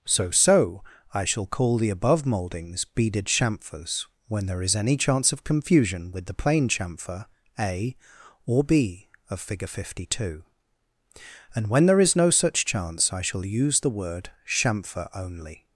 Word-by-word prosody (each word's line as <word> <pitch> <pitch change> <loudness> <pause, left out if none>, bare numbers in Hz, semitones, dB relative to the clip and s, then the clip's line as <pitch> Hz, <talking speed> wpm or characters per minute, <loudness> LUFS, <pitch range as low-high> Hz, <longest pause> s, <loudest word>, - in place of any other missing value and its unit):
So 90 - +2
so 165 - +5 0.3
I 100 -2 -3
shall 100 +3 -1
call 120 +4 0
the 110 -1 0
above 145 - +1
mouldings 90 -6 -4
beaded 105 +1 -2
chamfers, 100 - -2 0.2
when 105 -3 -4
there 90 -1 -6
is 95 +3 +3
any 120 +7 0
chance 135 -2 +3
of 150 -1 -9
confusion 135 - +1
with 95 -1 -11
the 100 - -10
plain 145 +4 +1
chamfer, 90 +1 -5 0.3
a, 105 +4 -4 0.5
or 130 +5 +2
b, 115 - 0 0.2
of - - -8
Figure - - -8
fifty - - -10
two.: 80 -2 -5 1.1
and 110 -3 -4
when 140 +8 +5
there 190 +1 +6
is 190 -1 +6
no 175 0 +4
such 170 0 +4
chance, 85 -4 0
I 95 - -7
shall 95 +1 -4
use 130 +8 +1
the 145 - 0
word 90 -6 -9
chamfer 105 -4 -2
only. 85 -5 -13
105 Hz, 160 wpm, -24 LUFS, 90-135 Hz, 1.1 s, there